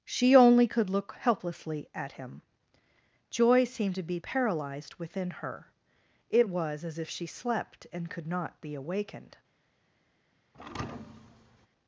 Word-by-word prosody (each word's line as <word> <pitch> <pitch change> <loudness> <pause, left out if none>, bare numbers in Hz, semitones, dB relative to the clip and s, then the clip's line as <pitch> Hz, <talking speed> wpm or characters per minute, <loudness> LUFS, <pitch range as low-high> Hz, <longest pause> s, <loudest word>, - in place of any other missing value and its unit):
She 255 +2 +4
only 240 -1 +10
could 225 -3 0
look 200 +1 -3
helplessly 170 - -2
at - - -7
him. - - -13 0.9
Joy 245 +2 +5
seemed 220 -7 -3
to 190 - -4
be 175 0 -5
paralyzed 155 - -3
within 180 +2 -6
her; - - -10 0.6
it 235 -3 +4
was 165 -4 -4
as 165 -1 -8
if 160 -1 -6
she 170 - -6
slept 235 +6 -5
and 170 -1 -7
could 170 -3 -9
not 175 0 -5
be 150 -1 -10
awakened. 180 +9 -7
180 Hz, 125 wpm, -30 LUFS, 165-235 Hz, 0.9 s, only